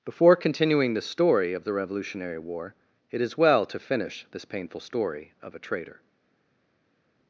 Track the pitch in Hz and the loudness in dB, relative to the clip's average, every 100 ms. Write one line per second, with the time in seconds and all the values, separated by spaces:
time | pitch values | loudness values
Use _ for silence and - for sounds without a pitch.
0 | - - 170 175 165 143 156 147 131 110 | -12 6 8 8 4 0 2 2 2 -2
1 | - - 175 113 90 90 107 98 92 101 | -6 0 4 4 2 -4 -4 -4 -2 -6
2 | 95 101 90 82 82 85 87 _ _ _ | -6 -8 -8 -8 -8 -10 -10 _ _ _
3 | _ 117 120 - 160 127 92 - - 131 | _ -4 -4 2 4 4 2 -8 -4 -4
4 | 87 - - 92 - 101 87 85 - 123 | -4 -8 -14 -14 -10 -10 -8 -12 -8 -4
5 | 98 76 78 _ 95 - - 98 78 - | -4 -6 -14 _ -18 -16 -8 -8 -8 -18
6 | _ _ _ _ _ _ _ _ _ _ | _ _ _ _ _ _ _ _ _ _
7 | _ _ | _ _